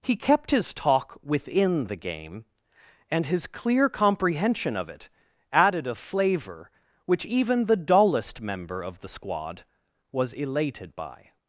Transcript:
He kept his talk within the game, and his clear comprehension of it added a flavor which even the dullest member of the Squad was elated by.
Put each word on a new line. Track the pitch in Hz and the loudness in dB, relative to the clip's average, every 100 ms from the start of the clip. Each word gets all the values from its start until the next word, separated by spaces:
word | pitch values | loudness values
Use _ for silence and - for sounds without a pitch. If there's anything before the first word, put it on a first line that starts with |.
He | - | 0
kept | 220 - 294 - | 0 4 2 4
his | 262 - | 0 0
talk | - 151 131 - - | -2 2 2 0 -16
within | 143 147 - 165 196 170 | -2 -2 0 2 2 2
the | 107 | -2
game, | 95 90 80 78 101 - _ _ _ - _ _ | -6 -6 -8 -10 -14 -16 _ _ _ -20 _ _
and | 165 143 | -4 0
his | 175 | -4
clear | - - 233 247 269 | -4 -6 0 2 2
comprehension | - 208 196 180 151 214 233 156 | 4 2 4 0 2 0 0 -2
of | 104 87 | -4 -6
it | 76 - _ _ _ _ | -10 -18 _ _ _ _
added | 147 190 180 | 4 4 2
a | 127 | -4
flavor | 113 - 190 190 180 104 82 85 _ _ _ | -6 -4 0 2 0 -4 -14 -16 _ _ _
which | - 175 | -2 0
even | - 254 240 247 214 | 2 0 2 2 2
the | 220 | 2
dullest | 151 180 208 135 - - | 6 6 6 2 -2 -8
member | 107 95 85 92 | -4 -4 -4 -6
of | 90 90 | -6 -10
the | 95 | -14
Squad | - 101 82 78 87 - _ _ _ _ | -12 -6 -6 -6 -12 -18 _ _ _ _
was | 131 127 | -2 -2
elated | 127 143 139 151 - 87 - | -2 -4 -2 -2 -4 -14 -10
by. | 78 60 _ _ | -12 -12 _ _